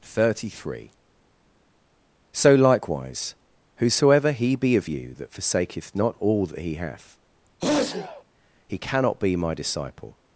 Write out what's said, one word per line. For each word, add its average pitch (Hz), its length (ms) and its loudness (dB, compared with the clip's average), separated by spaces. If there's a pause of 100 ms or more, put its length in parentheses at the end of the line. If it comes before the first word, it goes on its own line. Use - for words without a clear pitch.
Thirty 110 500 -2
three 57 420 -12 (1400)
So 139 220 6
likewise, 98 800 0 (420)
whosoever 143 540 4
he 123 240 0
be 127 200 2
of 90 140 0
you 64 280 -8
that 64 180 -14
forsaketh - 600 -4
not 104 260 0
all 104 260 2
that 73 140 -12
he 82 160 -6
hath, 78 440 -12 (1500)
he 95 120 -8
cannot 131 420 0
be 95 160 2
my 82 180 -2
disciple. 67 640 -8 (180)